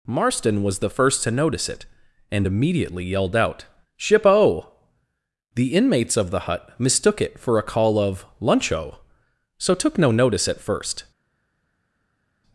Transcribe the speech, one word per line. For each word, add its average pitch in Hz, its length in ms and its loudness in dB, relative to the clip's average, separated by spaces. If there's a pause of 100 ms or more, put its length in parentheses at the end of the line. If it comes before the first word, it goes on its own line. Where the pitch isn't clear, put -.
"Marston 120 580 0
was 101 160 -2
the 104 100 -2
first 131 380 0
to 117 60 -2
notice 139 380 -2
it, - 160 -12 (460)
and 101 160 0
immediately 101 580 -2
yelled 95 320 -2
out 104 300 0 (320)
'Ship 208 300 2
O!' 190 460 4 (840)
The 123 180 -2
inmates 170 460 2
of 95 100 -2
the 87 220 -6
hut - 280 -6
mistook 165 440 0
it - 180 -4
for 117 180 0
a 104 60 0
call 110 340 0
of 101 280 -2 (160)
'Lunch 185 320 0
O!' 80 260 -8 (580)
so - 160 -2
took 302 240 -2
no 147 140 4
notice 113 380 0
at - 100 -6
first. - 460 -6 (1500)